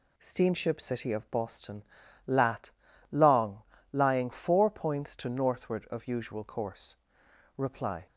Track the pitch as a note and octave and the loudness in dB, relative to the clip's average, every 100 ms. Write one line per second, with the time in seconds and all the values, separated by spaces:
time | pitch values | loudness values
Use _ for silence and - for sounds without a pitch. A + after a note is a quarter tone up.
0 | _ _ - - F#3 F3+ E3 D#3 - B2 | _ _ -8 0 2 2 -2 -4 -4 -4
1 | C3 G#2+ - A#2+ A2+ - - G#2 - - | -2 -4 -2 -4 -2 -6 -10 -12 -16 -20
2 | - - - C3 A#2 A2+ - _ _ - | -20 -16 0 4 4 0 -14 _ _ -20
3 | _ C#3+ D3+ B2+ G#2+ G2+ _ - _ C#3 | _ 6 8 8 2 -6 _ -20 _ 2
4 | C#3 C3 B2 - - F3+ G#3 G#3 D#3+ C#3+ | 2 2 -2 -6 2 4 4 0 -4 -4
5 | C#3+ - B2 B2 C3 A#2+ - A2 - A2+ | -6 -6 -6 0 0 -2 -6 -8 -6 -10
6 | - A#2+ A2 G#2+ G#2 - G2+ - - - | -4 -6 -6 -10 -8 -8 -8 -8 -16 -16
7 | _ _ _ _ _ - C3+ - A2+ F2 | _ _ _ _ _ -6 -6 -4 -6 -6
8 | - | -10